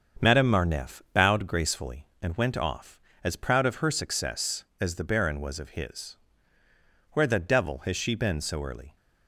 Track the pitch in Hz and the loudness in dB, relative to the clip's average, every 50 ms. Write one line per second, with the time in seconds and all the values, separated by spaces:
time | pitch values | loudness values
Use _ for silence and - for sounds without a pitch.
0 | _ _ _ - - 113 120 139 131 127 107 95 87 85 80 71 64 - - - | _ _ _ 2 4 6 6 6 6 6 4 4 4 2 0 -2 -4 -10 -16 -20
1 | - _ _ 98 92 98 107 104 98 90 - 85 80 - - - 78 64 62 65 | -20 _ _ 4 4 6 4 2 0 -2 -2 -2 0 -2 -4 -6 -6 -10 -10 -12
2 | - _ _ _ - 90 85 - 117 127 - - - 78 62 - - - - _ | -16 _ _ _ -6 -4 -2 0 -2 -2 0 -2 -2 -2 -4 -6 -12 -20 -20 _
3 | _ _ _ _ - 95 - - - - 127 131 131 127 117 - 156 156 143 - | _ _ _ _ -4 -4 -4 -2 0 2 2 4 2 2 0 0 -2 -2 -2 -2
4 | - - - - - 65 55 - - - - - - _ _ _ 101 87 82 - | -4 -4 -4 -4 -4 -4 -4 -4 -6 -6 -6 -8 -12 _ _ _ -4 -4 -2 -4
5 | 85 80 110 110 98 78 73 73 73 71 71 80 71 - - 85 71 - - - | -4 -2 0 0 0 0 -2 -4 -6 -6 -8 -8 -12 -10 -8 -8 -8 -8 -10 -14
6 | - - - _ _ _ _ _ _ _ _ _ _ _ _ _ _ _ _ _ | -16 -16 -18 _ _ _ _ _ _ _ _ _ _ _ _ _ _ _ _ _
7 | _ _ - 151 156 127 117 98 87 - 131 127 - 76 69 64 - 92 90 - | _ _ 0 2 2 4 2 0 2 4 2 4 4 0 -6 -4 -4 -4 -4 -2
8 | - - 117 - 123 104 82 76 - - - 76 71 67 62 58 65 73 _ _ | -2 -4 -2 0 0 0 0 -2 -4 -4 -6 -6 -6 -6 -8 -10 -14 -18 _ _
9 | _ _ _ _ _ | _ _ _ _ _